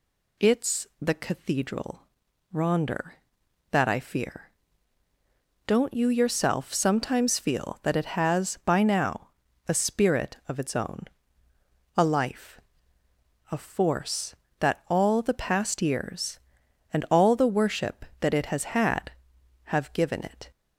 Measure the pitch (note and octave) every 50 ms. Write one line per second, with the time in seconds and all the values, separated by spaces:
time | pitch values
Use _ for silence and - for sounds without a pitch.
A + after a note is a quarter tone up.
0 | _ _ _ _ _ _ _ _ G3+ G#3+ A#3+ A#3 - - - - - _ _ _
1 | D3 D#3+ - - - - F3 _ _ - D3 C3+ C3 - - - - - - -
2 | _ _ _ _ _ _ _ _ _ _ F3+ D#3 E3 E3+ F3 E3+ D#3 C3+ - -
3 | - - - _ _ _ _ _ _ _ _ _ _ _ - C#3+ C3+ A2+ G#2 B2+
4 | - - - C3 - - - - - _ _ _ _ _ _ _ _ _ _ _
5 | _ _ _ _ _ _ _ _ _ _ _ _ _ - G#3 A#3 C#4 C4+ - A#3
6 | A#3+ B3 A#3+ A#3 A#3+ A#3+ - - - C3+ - B2+ - - - - - F#3+ G3 A3+
7 | - - C4 B3 B3 A#3+ - - - D#3 C3 - - - - - - D3 D3+ D#3
8 | D3+ - - F#3 E3 E3 E3+ F#3 F#3+ - - - _ - F3 F#3+ G#3+ G#3+ G3+ F#3
9 | D3 G2 - - - _ _ _ _ _ _ _ _ - D#3 - - - - -
10 | G3+ F#3+ D3+ B2 - - - - _ - C3+ C3+ C3 - - A#2+ G#2+ - - -
11 | - - _ _ _ _ _ _ _ _ _ _ _ _ _ _ _ _ _ -
12 | E3+ D#3 D3+ C#3+ C3 B2+ - - - - - - _ _ _ _ _ _ _ _
13 | _ _ _ _ _ _ _ _ _ _ D#3+ D3 - - - - F#3 E3+ C#3 C3
14 | C#3 - - - - - - _ _ _ _ _ D#3 C#3+ - - _ _ F3 F#3
15 | G3 G#3 G#3+ A3+ A3+ - - - - - F#3 F#3+ G#3+ - - - F3 D#3 C3 A#2+
16 | - - - - - - - - _ _ _ _ _ _ _ _ _ _ - D#3
17 | - - D#3+ E3 F#3 G#3+ A#3+ A#3 C4 A#3+ G3 G#3 G#3+ G#3 - - - - - _
18 | - - - _ - D3+ D3+ D3 C#3+ - D#3 C#3 - - - A#3 A3+ D#3+ - -
19 | - - - - _ _ _ _ _ _ _ _ _ - - D3+ C#3+ - - -
20 | E3 D#3+ - F#2 - - - - - - _ _ _ _ _